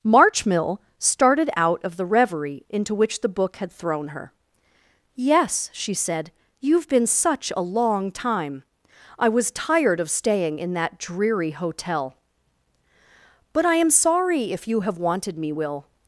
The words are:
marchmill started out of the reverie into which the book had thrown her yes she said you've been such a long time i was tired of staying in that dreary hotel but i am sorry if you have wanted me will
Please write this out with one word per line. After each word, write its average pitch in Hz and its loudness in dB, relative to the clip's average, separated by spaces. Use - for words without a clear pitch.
marchmill 220 4
started 285 4
out 170 2
of 180 -6
the 185 -4
reverie 175 0
into 208 -2
which 214 0
the 226 0
book 190 -2
had 185 -6
thrown 151 -6
her 143 -12
yes 285 0
she - -6
said 160 -4
you've 302 2
been 240 4
such - 0
a 190 -2
long 196 0
time 160 -4
i 233 4
was 233 0
tired 277 0
of 160 -4
staying 180 0
in 175 -4
that 165 -4
dreary 180 -2
hotel 160 -6
but 320 2
i 339 2
am 330 2
sorry 330 2
if - -8
you 220 -2
have 185 -4
wanted 175 -4
me 156 -6
will 147 -6